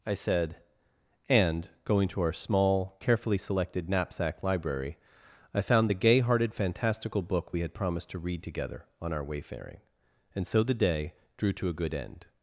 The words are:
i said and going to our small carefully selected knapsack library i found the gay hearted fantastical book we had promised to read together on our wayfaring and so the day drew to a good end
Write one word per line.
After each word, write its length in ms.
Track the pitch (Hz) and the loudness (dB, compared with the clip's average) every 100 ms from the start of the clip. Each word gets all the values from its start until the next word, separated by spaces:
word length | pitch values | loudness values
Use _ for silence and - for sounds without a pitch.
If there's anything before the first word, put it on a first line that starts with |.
i 80 | - | -4
said 440 | 101 - 90 82 - _ _ _ _ _ _ - | -4 0 0 0 -6 _ _ _ _ _ _ 2
and 400 | 123 87 80 82 _ | 4 4 0 -6 _
going 220 | - 101 95 | 0 2 2
to 120 | - | 0
our 120 | 82 | -2
small 640 | - - 98 98 98 92 _ | -2 0 4 4 2 -2 _
carefully 380 | - 117 117 101 | 0 0 2 -2
selected 520 | - 95 87 92 85 | 0 -2 0 -4 0
knapsack 540 | 95 87 - 82 - | -2 -2 -2 -4 -2
library 540 | 95 95 80 67 67 - _ _ - - _ | -2 -2 -2 -4 -6 -10 _ _ -20 -20 _
i 80 | 107 | -6
found 300 | - 117 110 | 2 2 4
the 60 | |
gay 260 | 95 113 123 | 2 4 4
hearted 340 | 120 120 117 | 4 2 0
fantastical 680 | - 95 - 113 107 113 104 | 0 -2 0 -2 -2 -4 -4
book 320 | 87 90 - | 0 -2 -2
we 80 | 87 | -4
had 140 | 82 | -4
promised 360 | - 95 85 - | -2 -2 -2 -6
to 80 | 90 | -8
read 240 | 87 85 | -6 -6
together 440 | 82 78 64 64 - _ | -6 -6 -8 -10 -16 _
on 120 | 85 | -4
our 120 | 78 | -4
wayfaring 560 | 71 73 - 57 50 - _ _ _ _ _ | -4 -6 -8 -12 -12 -16 _ _ _ _ _
and 120 | 101 92 | -6 0
so 180 | 113 | 2
the 100 | 117 | 2
day 400 | 120 98 78 76 _ _ - | 2 2 2 -2 _ _ -2
drew 160 | 104 | -2
to 140 | 92 92 | 0 -2
a 60 | |
good 200 | 82 80 | -2 -4
end 320 | 73 53 - - _ | -4 -8 -14 -20 _